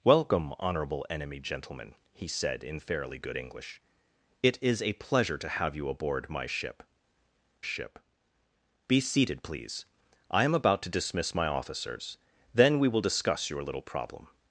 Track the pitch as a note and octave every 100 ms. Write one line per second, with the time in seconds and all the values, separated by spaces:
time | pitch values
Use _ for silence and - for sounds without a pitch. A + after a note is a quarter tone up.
0 | A#2+ D#3 D3+ F2+ D2+ - F#2 E2+ C#2+ D2
1 | - D#2+ C#2+ C#2 C#2 C#2 - C2+ A1 -
2 | _ - D#2+ - D2 B1 B1+ D2+ - D#2+
3 | C2 C2 - B1+ B1+ - - - _ _
4 | _ _ _ _ B2+ - B2+ A2 A2 G2+
5 | - C3 A2 D2 D2+ - D#2+ D2 C#2 C2+
6 | D2+ C2+ B1+ C#2 B1+ - C2+ - - _
7 | _ _ _ _ _ _ - - A#1 -
8 | _ _ _ _ _ _ _ _ - C3
9 | - C#3+ B2 C#2 - C#2+ G#1+ - - _
10 | _ _ _ F#2+ C#3 D#3+ A2 G2 F#2+ F2
11 | - F2+ - E2+ D#2+ C#2 - D#2 A#1 A#1+
12 | - - _ _ _ A2+ C3 D3 C3+ A2+
13 | F#2+ - - D2+ - C#2+ C#2+ C2+ - C2+
14 | A#1 - - _ _